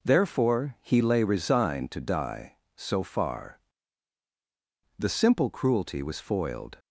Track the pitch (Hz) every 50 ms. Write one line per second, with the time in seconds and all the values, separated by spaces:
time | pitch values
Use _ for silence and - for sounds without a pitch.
0 | _ 117 131 175 202 - - - 120 117 120 120 139 143 123 _ _ - 127 120
1 | 117 117 120 120 110 92 104 90 85 - 135 123 113 85 71 67 65 64 - 76
2 | 65 - 92 78 69 60 53 55 57 - _ _ _ _ _ - - - - 95
3 | 92 - - - 90 71 62 57 - 52 - _ _ _ _ _ _ _ _ _
4 | _ _ _ _ _ _ _ _ _ _ _ _ _ _ _ _ _ _ _ -
5 | 107 101 - - 220 233 240 - 147 107 - - - 131 127 104 87 - - 69
6 | 69 76 76 - - - 110 95 85 69 60 55 53 58 - - _ _